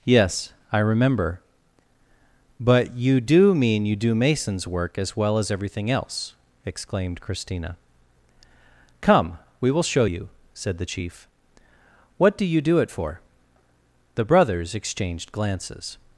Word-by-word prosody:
"Yes, 120 -8 +3 0.2
I 105 - +2
remember. 110 -5 +1 1.2
But 125 0 +3
you 130 +1 +2
do 180 - +7
mean 110 -7 +2
you 105 0 0
do 115 +2 0
mason's 110 - 0
work 85 -1 -5
as 95 +3 -5
well 105 0 +1
as 110 -2 -1
everything 100 +2 -5
else?" 135 - -3 0.3
exclaimed 90 -3 -7
Christina. 90 -3 -8 1.2
"Come; 85 +1 +4 0.2
we 125 0 +2
will 170 +5 +1
show 120 - +3
you," 90 -6 -3 0.2
said 95 +4 -6
the 90 - -6
chief. 90 -1 -9 0.9
"What 200 +3 +5
do 205 - -1
you 165 -3 +2
do 165 +2 +3
it - - +1
for?" - - -8 0.9
The - - 0
brothers 85 +1 +3
exchanged 90 -5 -6
glances. 105 -3 -6
105 Hz, 135 wpm, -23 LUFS, 90-125 Hz, 1.2 s, do